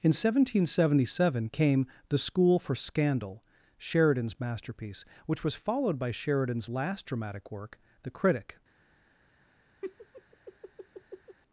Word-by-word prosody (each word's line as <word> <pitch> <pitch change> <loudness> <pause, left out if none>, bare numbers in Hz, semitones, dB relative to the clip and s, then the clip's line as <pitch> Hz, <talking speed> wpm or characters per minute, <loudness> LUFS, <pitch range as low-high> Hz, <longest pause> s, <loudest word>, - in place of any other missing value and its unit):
In 160 -1 +6
seventeen 225 - +3
seventy 145 -6 +3
seven 125 -11 +1
came 140 -1 +2 0.2
"The 145 - +2
School 180 +6 +4
for 145 - -4
Scandal," 125 -6 -2 0.3
Sheridan's 130 - +1
masterpiece, 115 -3 -9 0.2
which 160 0 -3
was 155 -3 0
followed 215 - -2
by 125 -2 -3
Sheridan's 120 -2 -2
last 135 +11 -4
dramatic 105 -7 -8
work, 105 +2 -13 0.2
"The 130 - -10
Critic." 185 +8 -1
135 Hz, 110 wpm, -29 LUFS, 115-170 Hz, 0.3 s, In